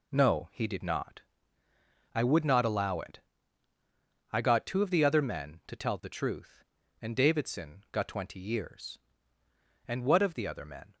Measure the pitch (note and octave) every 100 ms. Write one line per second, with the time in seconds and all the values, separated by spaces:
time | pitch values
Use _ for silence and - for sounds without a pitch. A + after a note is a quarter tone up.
0 | _ C#3 C3 D#2+ E2 - A2 G2 F2 D#2
1 | - - _ _ _ _ _ _ _ _
2 | _ A2+ B2 D#3+ D3+ B2+ A#2 G#2 G2 F2
3 | - - _ _ _ _ _ _ _ _
4 | _ _ _ A2 B2 A#2 - F#3 G3 F3
5 | C#3+ D3+ C#3 E2+ D2 D#2+ - A2+ B2 G2+
6 | F#2+ - C3+ E2 - _ _ _ _ _
7 | A#2 A#2 C#3+ D#3+ - - D2+ G2 _ G#2+
8 | G2 G#2 F#2 F#2 F#2+ A#2 F2 - - -
9 | _ _ _ _ _ _ _ _ - B2+
10 | B2 F3 G3 D3+ F#2+ D2 D2+ C#2+ D2 _